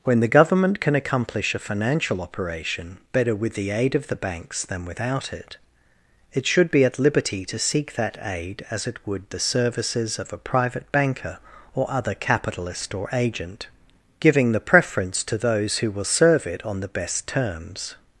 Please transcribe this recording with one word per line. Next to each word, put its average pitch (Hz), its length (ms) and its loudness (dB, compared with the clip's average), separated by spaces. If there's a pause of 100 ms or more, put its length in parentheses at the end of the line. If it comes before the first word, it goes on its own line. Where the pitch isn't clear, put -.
When 120 160 4
the 113 80 4
Government 185 540 6
can 147 140 2
accomplish 123 580 -2
a 98 60 -4
financial 110 600 -2
operation 87 760 -8 (140)
better 117 240 2
with 107 180 -4
the 101 160 -2
aid 120 240 0
of 139 140 0
the 123 80 -4
banks 92 500 -6
than 90 200 -6
without 120 460 -4
it, - 260 -14 (760)
it 131 140 -2
should 175 240 2
be 139 120 6
at 123 140 2
liberty 127 480 0
to 110 140 -8
seek - 340 -2
that 107 300 -4
aid 92 480 -8
as 107 160 -4
it 120 180 -8
would 98 240 -6
the 92 100 -8
services 117 760 -2
of - 160 -8
a 101 60 -10
private - 520 -2
banker 135 460 0 (380)
or 131 160 0
other 120 240 -2
capitalist 98 800 -2
or 98 180 -6
agent, 110 540 -4 (520)
giving 139 340 6
the 107 60 2
preference - 680 4
to 113 120 -2
those 107 420 0
who 113 120 0
will 98 140 -6
serve 160 420 4
it 87 180 -8
on 101 140 -2
the 98 80 -4
best - 400 -6
terms. 87 680 -4 (240)